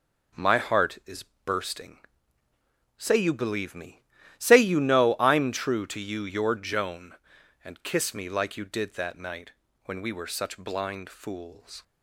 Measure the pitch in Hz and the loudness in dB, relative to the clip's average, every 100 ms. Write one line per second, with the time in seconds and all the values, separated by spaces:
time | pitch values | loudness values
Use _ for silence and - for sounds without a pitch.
0 | _ _ _ - 95 120 - 110 87 - | _ _ _ -2 2 2 4 2 2 -4
1 | - 90 - _ - 95 - - 90 - | -18 -18 -18 _ -4 -4 -4 -12 -14 -20
2 | _ _ _ _ _ _ _ _ _ _ | _ _ _ _ _ _ _ _ _ _
3 | - 226 175 123 117 104 90 87 82 - | 0 2 2 0 -2 -2 -6 -12 -18 -20
4 | _ _ - _ - 240 208 165 135 131 | _ _ -20 _ 8 8 8 4 4 6
5 | 120 - 127 151 131 - - 117 95 107 | 6 6 4 4 2 -4 -2 -2 -4 -8
6 | 101 107 101 101 107 113 95 104 95 87 | -6 -6 -4 -2 0 -2 -4 -4 -4 -8
7 | 90 - _ - _ _ 90 90 - 170 | -16 -20 _ -20 _ _ -18 -14 -4 -4
8 | - 107 90 98 101 - 98 113 101 - | -2 -6 -6 -2 -4 -6 -8 -6 -6 -6
9 | 87 - 90 87 87 _ _ _ - 95 | -8 -8 -12 -12 -14 _ _ _ -12 -8
10 | 110 92 85 - 98 - 92 95 98 98 | -8 -8 -8 -6 -6 -8 -6 -4 -4 -8
11 | 92 - - 90 85 98 - - _ _ | -14 -14 -12 -10 -12 -18 -20 -20 _ _